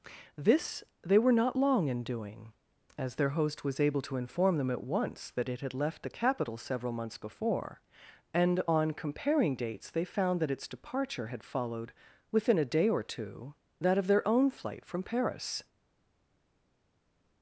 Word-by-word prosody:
This 225 - +3 0.2
they 195 +4 +6
were 250 +3 +5
not 240 +2 +4
long 265 - +4
in 120 -2 -2
doing, 110 -2 -8 0.4
as 130 -1 -4
their 140 -1 +2
host 150 0 -1
was 140 -1 -3
able 145 -1 +3
to 135 - -4
inform 175 +9 +2
them 130 -3 0
at 125 - -3
once - - -3
that 125 +1 -2
it 125 0 -5
had 135 -2 -5
left 150 +5 -2
the - - -6
capital 235 - 0
several 125 +1 -4
months 115 -1 -6
before, 105 - -4 0.5
and 175 +1 +3
on 155 -1 +3
comparing 155 - +1
dates 115 -4 -6
they 165 +1 -1
found 180 -2 0
that 155 -3 +1
its 135 - -4
departure 130 - -5
had 120 -2 -9
followed 115 -1 -5 0.4
within 220 -3 +4
a 150 - +3
day 160 - +3
or 225 - +1
two 115 +5 -9 0.3
that 185 +3 +4
of 190 - 0
their 200 0 +4
own 255 +5 +5
flight - - -9
from 180 0 -5
Paris. 240 +5 -2
150 Hz, 170 wpm, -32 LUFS, 125-195 Hz, 0.5 s, they